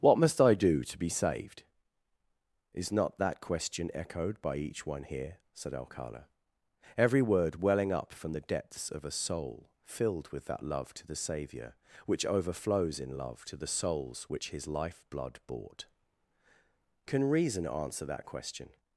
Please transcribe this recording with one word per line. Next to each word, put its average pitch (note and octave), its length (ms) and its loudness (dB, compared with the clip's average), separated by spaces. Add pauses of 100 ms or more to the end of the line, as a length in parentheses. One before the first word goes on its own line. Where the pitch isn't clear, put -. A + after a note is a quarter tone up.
"What B2 160 10
must D#3 240 6
I A#2+ 140 10
do E2+ 280 6
to - 140 -8
be E2+ 120 -2
saved? - 540 -2 (1080)
is - 180 -4
not G#2 280 0
that F#2 200 0
question E2+ 540 -2
echoed E2+ 480 -4
by C#2+ 140 -2
each D2 280 -6
one C#2+ 200 -6
here?" C#2 380 -8 (120)
said - 220 -8
Alcala, B1 560 -10 (680)
every B2 260 6
word F2+ 340 4
welling G2 360 4
up D#2+ 220 -4
from D#2+ 180 -8
the E2+ 180 -6
depths - 440 -4
of D2 120 -10
a D2 60 -8
soul C#2+ 640 -6 (100)
filled G2 460 -2
with C#2 180 -8
that - 160 -4
love C#2 320 -4
to - 140 -16
the D#2 80 -8
Saviour C#2 600 -6 (300)
which - 200 2
overflows F2+ 760 2
in C2+ 180 -8
love B1 280 -10
to - 100 -12
the C#2 100 -8
souls D2 600 -4
which - 260 -6
His D2+ 160 -8
life D#2 420 -4
blood C2 380 -8
bought. A1+ 400 -12 (1200)
"Can C#3 160 2
reason C#3 420 2
answer C#2+ 400 -4
that C#2 180 -6
question?" - 520 -12 (200)